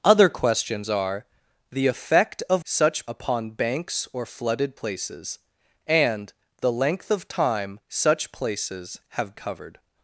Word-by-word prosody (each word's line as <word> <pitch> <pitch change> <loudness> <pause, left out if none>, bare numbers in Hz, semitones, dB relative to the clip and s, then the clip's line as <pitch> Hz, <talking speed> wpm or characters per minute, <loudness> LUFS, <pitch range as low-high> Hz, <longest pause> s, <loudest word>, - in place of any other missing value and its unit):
Other 205 0 +10
questions 110 -5 0
are, 100 -1 -1 0.5
the 135 +1 +2
effect 160 - +3
of 185 -2 +3
such 155 0 +2
upon 115 -1 -3
banks 125 +9 -2
or 125 -2 -4
flooded 125 +3 -3
places, 100 -4 -6 0.5
and 115 - +3 0.3
the 125 - +2
length 140 - -1
of 205 -4 0
time 100 -1 -1
such - - +2
places 95 -3 -5
have - - -4
covered. - - -10
120 Hz, 125 wpm, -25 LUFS, 105-155 Hz, 0.5 s, Other